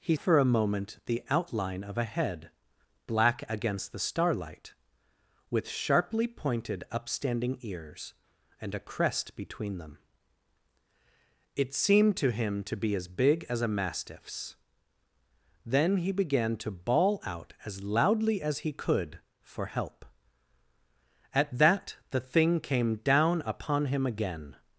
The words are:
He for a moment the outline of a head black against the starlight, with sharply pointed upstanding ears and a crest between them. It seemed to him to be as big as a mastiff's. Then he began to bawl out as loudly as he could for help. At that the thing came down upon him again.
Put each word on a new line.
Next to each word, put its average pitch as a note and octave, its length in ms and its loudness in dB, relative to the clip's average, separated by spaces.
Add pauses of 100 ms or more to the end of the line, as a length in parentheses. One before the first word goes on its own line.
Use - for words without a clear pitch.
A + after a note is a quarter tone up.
He D#3+ 120 2
for D#3+ 240 4
a C#3 80 6
moment G#2 640 2
the A#2 240 -2
outline G2+ 520 -2
of G2+ 140 -8
a A#2 80 0
head G#2 460 -4 (560)
black A2+ 420 2
against G2+ 440 -4
the G#2+ 60 -10
starlight, G#2+ 760 -2 (760)
with A#2 180 0
sharply G3 600 0
pointed A#2 640 -4
upstanding A#2+ 720 -2
ears E2+ 500 -10 (480)
and G#2 140 -6
a G2+ 40 -4
crest - 560 -4
between G2+ 440 -6
them. D#2 180 -12 (1600)
It C3+ 180 -2
seemed G#3 440 4
to C3 140 2
him G#2 340 -2
to A2 120 -4
be G#2 180 0
as F2+ 120 -4
big C#3 420 2
as A#2+ 140 -2
a A#2 40 0
mastiff's. - 880 -6 (1080)
Then D3+ 320 2
he F3+ 140 0
began C3 460 2
to A2+ 140 -6
bawl C#3 540 2
out F2 300 -8 (100)
as G2 160 -8
loudly E3+ 640 2
as D3+ 160 -2
he D3+ 140 -4
could F#2 460 -2 (220)
for - 260 -8
help. - 380 -6 (1300)
At C#3 240 0
that E3+ 400 4 (140)
the C3 100 2
thing E3 400 2
came A#2 360 0
down D#3 500 2
upon C#3+ 400 -2
him C3+ 180 0
again. F2+ 520 -4 (220)